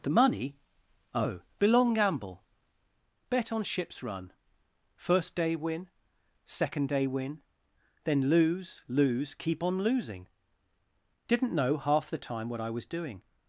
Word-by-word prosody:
"The - - -3
money? 150 - +4 0.6
Oh, 90 - -1 0.2
belong 235 +3 +6
gamble. 135 - 0 0.9
Bet 245 -3 0
on 225 -1 0
ship's 180 -4 -3
run. 95 -7 -7 0.6
First 180 0 +1
day 165 -1 +1
win. 165 +3 -4 0.5
Second 140 -2 -2
day 140 -2 +2
win. 135 +3 -4 0.6
Then 140 -4 +2
lose, 170 +3 +3
lose, 135 +1 +1
keep 165 0 -3
on 180 +1 +1
losing. 195 - -1 1.0
Didn't 240 -1 +2
know 145 0 +2
half 150 +1 +2
the 160 - -3
time 115 -3 -6
what 120 -1 -5
I 115 - -3
was 115 0 -5
doing. 160 - -6
155 Hz, 135 wpm, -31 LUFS, 130-180 Hz, 1.0 s, belong